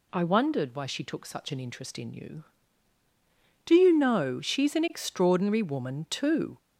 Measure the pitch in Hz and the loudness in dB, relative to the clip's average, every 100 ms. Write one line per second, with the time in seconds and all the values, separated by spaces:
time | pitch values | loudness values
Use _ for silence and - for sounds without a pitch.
0 | _ 180 170 202 294 285 139 127 135 - | _ -2 2 2 2 0 -4 -6 -8 -8
1 | 139 151 - - - 135 127 - 131 - | -8 -10 -10 -12 -8 -8 -8 -10 -12 -10
2 | 120 - - 156 - _ _ _ _ _ | -12 -12 -14 -14 -18 _ _ _ _ _
3 | _ _ _ _ _ _ - 339 370 320 | _ _ _ _ _ _ 4 6 8 6
4 | 262 220 135 127 151 - 285 320 339 - | 4 2 0 -2 -4 0 0 0 -4 -4
5 | - - 180 180 202 220 185 139 127 139 | -10 0 2 4 2 0 -2 -4 -6 -8
6 | 165 - 285 311 - 127 _ | -8 -4 0 0 -2 -10 _